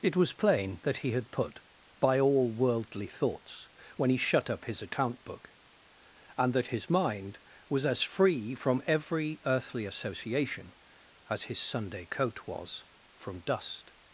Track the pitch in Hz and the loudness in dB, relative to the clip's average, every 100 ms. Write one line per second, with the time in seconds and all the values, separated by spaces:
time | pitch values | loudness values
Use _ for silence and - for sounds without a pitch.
0 | 185 180 175 - 214 131 95 107 147 - | 2 2 2 4 4 4 2 -2 -2 -2
1 | 135 117 113 - 120 - - - - - | 0 -2 -2 -2 -2 -4 -20 -20 -20 2
2 | 131 131 139 139 123 110 127 117 110 101 | 4 6 6 6 4 4 2 2 -2 -6
3 | 101 - 131 80 - - - - - - | -8 0 0 0 -12 -16 -18 -20 -16 0
4 | 131 127 - 156 - 107 - 110 101 - | 2 2 4 2 2 -6 -4 -8 -6 0
5 | 127 123 - - - - - - - - | 0 -2 -12 -14 -16 -20 -20 -20 -20 -20
6 | - - - - 127 127 123 113 - 175 | -20 -20 -12 0 2 2 0 -4 0 2
7 | 160 104 98 98 - - - 135 139 127 | 2 -2 -8 -12 -20 -20 -4 0 0 0
8 | - - 190 147 107 127 135 127 - 156 | -4 4 4 4 -4 -2 0 2 2 0
9 | 151 160 156 156 - 131 - 123 101 - | 0 -4 -4 -4 0 0 0 -6 -6 -6
10 | 110 90 107 127 139 - 87 - - - | -6 -6 -2 -2 -2 -6 -14 -20 -20 -20
11 | - - - 107 - - - 127 101 92 | -20 -20 -6 -6 -4 -6 -4 -4 -4 -8
12 | 87 - 127 - - - - - - - | -10 -2 -2 -2 -10 -10 -10 -12 -16 -20
13 | - - - 92 - 123 - - - - | -20 -16 -12 -8 -4 -4 -4 -14 -16 -20
14 | - | -20